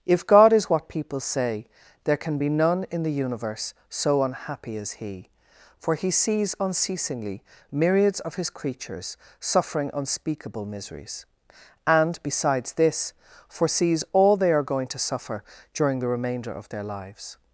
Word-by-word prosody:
If 180 -1 +3
God 210 +2 +10
is 220 -3 +4
what 160 -2 +1
people 150 -3 -6
say 120 -4 -2 0.4
there 150 -1 +3
can 150 -1 -4
be 145 0 -1
none 160 +5 +2
in 170 -1 -3
the 155 - -1
universe 120 -6 -4 0.2
so 145 -2 +2
unhappy 130 -3 -7
as 105 +2 -8
he; 95 -3 -10 0.5
for 165 - -1
he 185 +5 -2
sees 210 +2 +2
unceasingly 160 - -2 0.3
myriads 190 +7 +3
of 165 - -8
his 180 -3 -2
creatures 135 -4 -8 0.2
suffering 145 -2 0
unspeakable 140 -5 -4
miseries, 100 -1 -10 0.6
and, 160 +1 +4
besides 140 -3 0
this, 160 -1 +2 0.4
foresees 165 0 +1
all 195 +2 +7
they 180 -4 +3
are 145 -1 +3
going 135 -1 -3
to - - -7
suffer - - -4 0.3
during 140 -4 +1
the 125 - -3
remainder 125 -2 -3
of 100 - -13
their 105 -1 -7
lives. 100 0 -11
145 Hz, 150 wpm, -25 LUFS, 125-170 Hz, 0.6 s, God